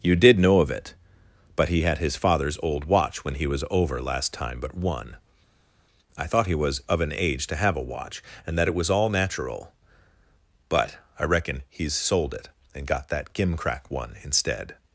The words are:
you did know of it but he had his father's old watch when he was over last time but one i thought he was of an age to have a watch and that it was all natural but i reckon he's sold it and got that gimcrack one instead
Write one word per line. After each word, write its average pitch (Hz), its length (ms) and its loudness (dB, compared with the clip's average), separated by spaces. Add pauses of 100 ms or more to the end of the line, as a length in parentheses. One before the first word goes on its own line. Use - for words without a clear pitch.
you 87 120 6
did 110 240 8
know 92 220 8
of 69 100 2
it - 240 -8 (600)
but 78 140 2
he 82 140 2
had 80 160 0
his 78 160 -2
father's 73 480 0
old 73 220 -2
watch 87 380 2
when 69 120 -4
he 73 100 -4
was 69 240 -2
over 78 320 0
last 65 320 -4
time 62 260 -8
but 67 140 -8
one 76 440 -6 (1000)
i 76 120 -6
thought 117 180 2
he 90 80 0
was 73 340 0
of 85 140 0
an 76 100 0
age 71 360 -4
to - 80 -4
have 92 200 0
a 67 60 -4
watch 62 400 -10 (240)
and 82 120 -4
that 85 100 2
it 85 80 0
was 87 140 0
all 104 200 4
natural 80 640 -4 (960)
but 62 280 0 (200)
i 76 60 -2
reckon 76 440 0
he's 73 280 -4
sold 82 380 0
it - 160 -12 (260)
and 71 100 -8
got - 240 -4
that - 240 -6
gimcrack 82 560 -2
one 58 320 -8
instead - 540 -4 (180)